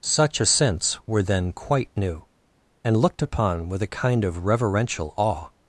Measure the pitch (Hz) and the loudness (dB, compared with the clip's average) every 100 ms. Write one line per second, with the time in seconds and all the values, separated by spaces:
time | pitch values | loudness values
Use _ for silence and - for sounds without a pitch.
0 | - - 151 - 110 - 139 87 - - | 0 2 2 2 2 4 2 2 -2 -4
1 | - 110 95 95 90 - - 139 117 - | -2 0 2 0 0 -6 -2 -2 -2 -4
2 | 95 80 - _ _ _ _ _ 117 110 | -4 -4 -14 _ _ _ _ _ 0 2
3 | - - 147 - 104 85 85 95 104 - | 2 0 -4 0 0 -2 -4 -6 -6 -2
4 | 127 120 98 87 90 117 113 98 117 - | 0 2 0 -2 0 2 2 0 -2 -4
5 | 78 - 107 90 78 _ | -6 0 0 -2 -10 _